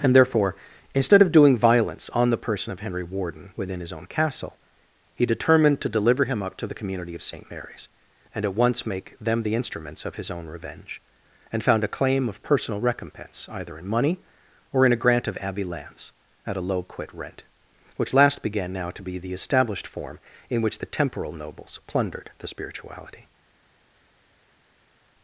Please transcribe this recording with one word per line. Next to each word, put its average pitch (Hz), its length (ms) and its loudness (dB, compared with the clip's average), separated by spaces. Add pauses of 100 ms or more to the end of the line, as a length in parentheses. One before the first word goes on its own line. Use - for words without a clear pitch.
And 131 140 4
therefore, 117 400 6 (380)
instead 190 280 6
of 185 100 6
doing 143 260 8
violence 113 560 2
on 123 180 4
the 117 60 2
person 104 360 -4
of 87 60 -10
Henry 90 240 -4
Warden 87 520 -6
within 92 240 -4
his 87 140 -8
own 80 120 -12
castle, - 520 -4 (560)
he 123 120 2
determined 147 560 4
to 123 80 -2
deliver 113 360 4
him 117 160 -2
up 95 160 -6
to 113 100 -6
the 98 80 -8
Community 92 400 -6
of 82 100 -10
Saint - 260 -12
Mary's, - 380 -14 (460)
and 104 120 -2
at 98 100 -2
once 120 300 2
make 95 340 -6
them 113 220 0
the 107 140 -2
instruments 78 500 -8
of 95 100 -8
his 95 140 -8
own 85 160 -8
revenge, 80 560 -12 (500)
and 110 120 -4
found 110 200 2
a 123 40 -2
claim 135 420 0
of - 140 -12
personal 117 380 0
recompense, - 720 -6
either 87 260 -8
in 85 100 -10
money, 135 340 0 (500)
or 131 140 4
in 123 80 6
a 117 40 4
grant 120 300 2
of 98 120 -4
Abbey 98 260 -4
lands 80 480 -10 (340)
at 98 100 -4
a 92 40 -2
low 92 220 -2
quit - 300 -10
rent, 76 320 -12 (520)
which 120 160 -2
last 139 300 6
began 98 280 -2
now 90 200 -4
to 92 120 -14
be 92 160 -6
the 92 140 -8
established 110 540 -2
form 73 320 -10 (300)
in 120 120 0
which 110 180 0
the - 80 -6
temporal 98 460 -4
nobles 76 540 -12
plundered - 500 -2
the - 100 -10
spirituality. - 800 -12 (2000)